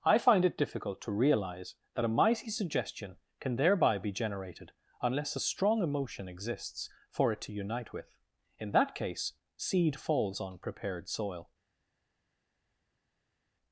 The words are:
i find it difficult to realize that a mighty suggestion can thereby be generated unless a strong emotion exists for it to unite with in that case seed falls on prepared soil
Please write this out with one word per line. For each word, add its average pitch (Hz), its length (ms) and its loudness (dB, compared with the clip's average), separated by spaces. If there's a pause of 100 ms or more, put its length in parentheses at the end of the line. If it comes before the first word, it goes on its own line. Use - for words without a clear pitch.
i 180 140 6
find 208 280 6
it - 140 2
difficult 107 460 -2
to - 80 -4
realize 101 640 2 (200)
that - 100 0
a 117 40 2
mighty 180 440 2
suggestion 117 680 -4 (220)
can 127 160 -2
thereby 143 420 4
be 101 140 -2
generated 98 600 -6 (300)
unless 135 340 -2
a 143 40 -2
strong 214 420 0
emotion 143 480 -2
exists 98 600 -8 (200)
for 131 220 2
it 107 100 -2
to - 120 -10
unite 104 400 -4
with - 260 -10 (400)
in 104 140 -4
that 254 200 4
case - 400 -6 (220)
seed 170 440 2
falls 113 400 -2
on 95 200 -6
prepared 92 500 -6
soil 92 400 -6 (2250)